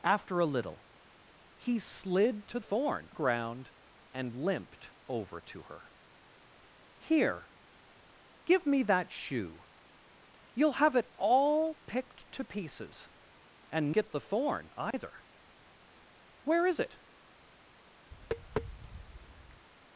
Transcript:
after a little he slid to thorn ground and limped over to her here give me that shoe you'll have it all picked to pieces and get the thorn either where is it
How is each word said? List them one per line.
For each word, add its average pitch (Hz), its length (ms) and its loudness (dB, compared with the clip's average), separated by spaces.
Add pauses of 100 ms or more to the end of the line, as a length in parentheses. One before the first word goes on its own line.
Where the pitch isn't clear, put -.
after 180 360 2
a 170 80 4
little 117 380 -2 (680)
he 240 220 -2
slid 208 720 0
to 240 120 -6
thorn 208 500 -2
ground 120 640 -2 (420)
and 127 200 -4
limped 139 580 -4 (160)
over 101 340 -6
to - 220 -14
her - 300 -18 (1040)
here 156 540 0 (960)
give 370 200 4
me 277 200 4
that 185 260 2
shoe 90 540 -6 (920)
you'll 269 240 2
have 285 160 6
it - 220 2
all 294 580 4
picked - 580 -8
to - 120 -6
pieces 135 640 -8 (600)
and 151 260 0
get 214 180 2
the 147 80 -2
thorn 139 560 -2
either 180 480 -6 (1200)
where 339 220 4
is 359 120 2
it - 220 -4 (3000)